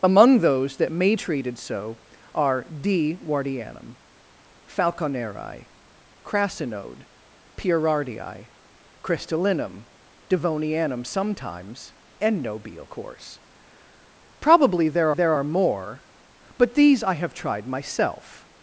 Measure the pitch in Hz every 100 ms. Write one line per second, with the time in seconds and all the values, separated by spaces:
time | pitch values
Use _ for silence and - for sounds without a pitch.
0 | 185 190 240 254 160 131 135 - 160 165
1 | 190 214 - 147 123 120 - 107 107 113
2 | - - - 165 143 131 - 156 170 185
3 | 151 175 170 147 139 131 107 - - 123
4 | - - - - - - - - 175 170
5 | 151 131 113 98 53 52 - - - -
6 | _ _ - 202 202 - 131 104 60 64
7 | 131 - - - - - 180 165 156 151
8 | 135 107 95 101 110 - - - - -
9 | - 165 - 165 196 170 107 98 113 -
10 | - - - 180 160 151 156 156 156 123
11 | 120 190 208 208 123 87 95 123 - -
12 | - - 220 208 117 107 101 82 69 -
13 | 104 - - - - - - - - -
14 | - _ - - 294 330 262 175 160 160
15 | 160 147 165 151 143 170 175 98 95 127
16 | - - - - - - 247 285 294 254
17 | 196 160 170 - 147 107 110 131 - -
18 | 165 - - - - -